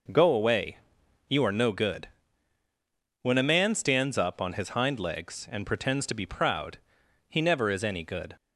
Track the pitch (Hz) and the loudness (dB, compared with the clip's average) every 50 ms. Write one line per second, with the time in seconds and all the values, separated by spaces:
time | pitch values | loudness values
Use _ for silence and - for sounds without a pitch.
0 | _ - 95 143 170 175 139 110 104 117 117 104 85 - - - _ _ _ _ | _ 2 4 6 6 6 6 4 4 4 2 2 0 -4 -10 -16 _ _ _ _
1 | _ _ _ _ _ _ 135 143 131 101 98 107 123 117 98 - 110 101 80 80 | _ _ _ _ _ _ 0 2 2 2 2 2 0 0 2 0 -2 -2 -2 -6
2 | - - _ _ _ _ _ _ _ _ _ _ _ _ _ _ _ _ _ _ | -12 -18 _ _ _ _ _ _ _ _ _ _ _ _ _ _ _ _ _ _
3 | _ _ _ _ - 127 123 131 131 143 160 175 190 214 220 - - - 135 127 | _ _ _ _ 0 2 2 2 4 4 4 4 4 2 0 0 0 2 2 2
4 | 131 143 117 107 90 87 - - 95 90 87 - 92 - - 120 123 139 143 110 | 0 0 0 0 0 -2 -2 -4 -6 -4 -4 -6 -6 -4 -2 -2 -2 -2 -2 -2
5 | 92 85 78 80 85 - - - - - 123 104 101 - 113 - - 135 135 139 | -4 -4 -4 -6 -10 -12 -14 -16 -12 -10 -8 -8 -4 -4 -4 -2 -2 -2 -2 -2
6 | 131 - 117 110 95 - - - 170 143 98 80 73 82 - - _ _ _ _ | -4 -6 -6 -6 -6 -8 -4 -2 -2 -2 -2 -4 -8 -10 -14 -18 _ _ _ _
7 | _ _ _ _ _ _ - 160 156 170 170 135 117 104 98 92 110 107 95 87 | _ _ _ _ _ _ -2 0 2 2 2 2 2 0 2 0 -2 -2 -2 -4
8 | 80 - 92 87 82 87 - _ _ _ _ | -6 -6 -6 -6 -6 -8 -14 _ _ _ _